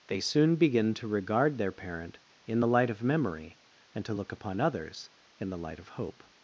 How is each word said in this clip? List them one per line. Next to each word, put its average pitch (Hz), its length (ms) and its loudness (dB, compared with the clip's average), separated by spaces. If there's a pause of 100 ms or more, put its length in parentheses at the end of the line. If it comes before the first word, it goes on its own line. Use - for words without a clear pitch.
They 101 120 -4
soon 156 360 4
begin 120 400 4
to 117 120 -8
regard 110 500 2
their 101 140 0
parent 85 460 -8 (300)
in 113 140 2
the 117 80 4
light 120 240 4
of 104 100 -6
memory 101 560 -2 (380)
and 101 100 -6
to 110 80 -4
look 101 220 -4
upon 98 260 -8
others 95 500 -4 (300)
in 98 100 -4
the 90 80 -6
light 80 220 -8
of 90 100 -18
hope." - 340 -8 (200)